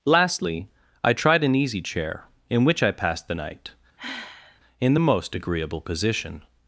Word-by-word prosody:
Lastly, 160 - +3 0.4
I - - +5
tried 155 +1 +4
an 135 -2 +3
easy 130 -8 0
chair, - - -6 0.2
in 120 +1 +3
which 165 +3 +3
I 105 - +4
passed 85 -4 -4
the 85 - -4
night, 80 -1 -10 1.1
in 130 +2 +4
the 155 - +4
most 155 -5 +2
agreeable 85 -3 -4
position. 90 +7 -3
105 Hz, 155 wpm, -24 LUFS, -, 1.1 s, I